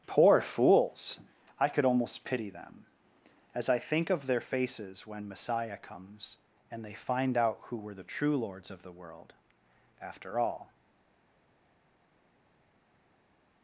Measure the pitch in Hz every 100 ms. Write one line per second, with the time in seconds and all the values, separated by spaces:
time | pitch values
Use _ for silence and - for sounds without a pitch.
0 | - - 180 127 - - 131 185 104 -
1 | - - - _ - - 147 151 131 123
2 | 120 - - 123 104 87 80 87 - _
3 | _ _ _ _ _ 123 120 120 - 160
4 | 170 170 135 123 - 131 127 - 98 98
5 | 110 104 104 95 - 117 113 101 - 104
6 | 95 104 - - _ _ _ 117 107 101
7 | - 127 131 123 117 107 - 117 104 98
8 | 90 - 147 143 107 95 - 92 92 87
9 | 85 82 - - _ _ _ _ _ _
10 | 95 - 95 110 117 78 - _ _ _
11 | _ _ _ _ _ _ _ _ _ _
12 | _ _ _ _ _ _ _ _ _ _
13 | _ _ _ _ _ _